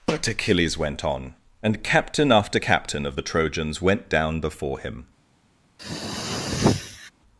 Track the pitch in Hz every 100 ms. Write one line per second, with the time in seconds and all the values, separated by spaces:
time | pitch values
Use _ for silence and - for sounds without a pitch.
0 | - 156 - 107 - 90 82 73 76 69
1 | 80 67 65 - _ _ 110 107 - 160
2 | - - 147 110 101 113 - 85 - 76
3 | 71 69 - 85 80 82 78 76 90 101
4 | - 80 78 80 78 - 73 65 - 58
5 | - _ _ _ _ _ _ _ - -
6 | - - - - - - - - - -
7 | - _ _